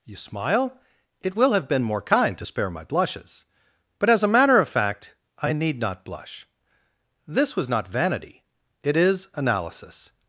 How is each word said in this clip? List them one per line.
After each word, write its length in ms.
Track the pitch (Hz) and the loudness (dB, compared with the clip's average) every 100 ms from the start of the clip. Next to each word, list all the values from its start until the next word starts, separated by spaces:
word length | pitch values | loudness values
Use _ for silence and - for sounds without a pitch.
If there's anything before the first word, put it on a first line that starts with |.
"You 100 | - | -16
smile? 640 | 101 - 104 113 214 262 - _ _ _ _ | -16 -12 -6 0 0 0 -6 _ _ _ _
It 160 | 190 190 | -6 2
will 180 | 262 | 2
have 140 | 202 139 | 2 2
been 160 | 135 | 0
more 180 | 117 104 | 2 -2
kind 360 | - 220 196 87 | 2 2 2 -2
to 80 | |
spare 260 | 90 - 98 | -8 -4 -4
my 140 | 82 | -4
blushes. 640 | 80 160 185 - - - _ _ _ _ _ _ | -4 -2 -2 -4 -14 -20 _ _ _ _ _ _
But 100 | 208 | 2
as 140 | 220 | 2
a 40 | 208 | 4
matter 320 | 233 277 247 | 4 6 4
of 100 | 151 | 4
fact 460 | 123 104 104 - _ _ - | 0 -2 -4 -14 _ _ -6
I 140 | - | -4
need 260 | 151 160 131 | -2 -2 -2
not 260 | 110 92 | -6 -6
blush. 420 | - 90 - - - _ _ _ _ _ _ _ - | -10 -12 -12 -18 -20 _ _ _ _ _ _ _ -4
This 280 | 175 294 | 0 0
was 140 | - 127 | 0 0
not 180 | 117 92 | -2 0
vanity; 560 | 110 180 113 - - _ _ _ _ | -2 0 -2 -8 -20 _ _ _ _
it 140 | 143 156 | 0 2
is 320 | 180 190 - | 2 2 -6
analysis. 760 | - 131 101 82 - 80 - - _ | -2 0 0 -2 -10 -16 -18 -18 _